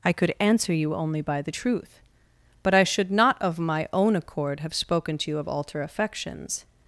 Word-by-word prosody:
I 175 Hz, -, +4 dB
could 175 Hz, -1 st, +1 dB
answer 205 Hz, -2 st, +4 dB
you 155 Hz, -1 st, 0 dB
only 155 Hz, -1 st, -2 dB
by 145 Hz, -1 st, -3 dB
the 160 Hz, -, -7 dB
truth. 245 Hz, +9 st, -3 dB, 0.6 s
But 190 Hz, 0 st, +3 dB
I 190 Hz, -, +10 dB
should 190 Hz, +1 st, +1 dB
not 230 Hz, +6 st, +6 dB
of 175 Hz, -4 st, -1 dB
my 155 Hz, -1 st, -1 dB
own 200 Hz, +2 st, +4 dB
accord 145 Hz, -3 st, -4 dB
have 160 Hz, 0 st, -7 dB
spoken 165 Hz, -2 st, -1 dB
to 155 Hz, +1 st, -2 dB
you 150 Hz, -, -2 dB
of 145 Hz, -, -6 dB
alter 145 Hz, 0 st, -4 dB
affections. 215 Hz, +8 st, -5 dB
165 Hz, 200 wpm, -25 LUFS, 155-195 Hz, 0.6 s, I